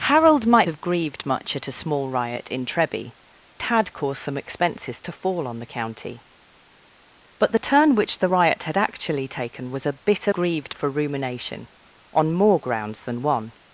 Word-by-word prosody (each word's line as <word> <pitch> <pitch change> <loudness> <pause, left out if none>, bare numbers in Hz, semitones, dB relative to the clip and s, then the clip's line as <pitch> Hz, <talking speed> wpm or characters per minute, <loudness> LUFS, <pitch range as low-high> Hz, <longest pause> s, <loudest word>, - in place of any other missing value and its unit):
Harold 305 -4 +6
might 235 -6 +7
have 160 -3 -4
grieved 170 -6 -3
much 130 +2 -1
at 140 - -6
a 135 - -2
small 140 -1 -1
riot 120 -2 -4
in 130 0 -4
Treby, 165 +6 -2 0.5
had 220 -5 +2
caused 140 -2 -3
some 145 -1 -2
expenses 140 -5 -2
to 175 - -8
fall 175 -5 -3
on 115 -1 -8
the 120 - -10
county; 115 -2 -8 1.2
but - - +4
the 225 - +3
turn 285 0 +5
which 210 - +1
the 185 - +3
riot 180 -3 +4
had 155 +2 -3
actually 160 -9 -1
taken 125 0 -8
was 135 +2 -5
a 140 -2 -3
bitter 205 +1 +2
grieved 175 -6 -2
for 145 - -3
rumination, 140 -4 -4 0.5
on 155 0 +3
more 195 0 +5
grounds 110 -4 -2
than 120 -1 -6
one. 125 -6 -1
150 Hz, 175 wpm, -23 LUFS, 130-180 Hz, 1.2 s, might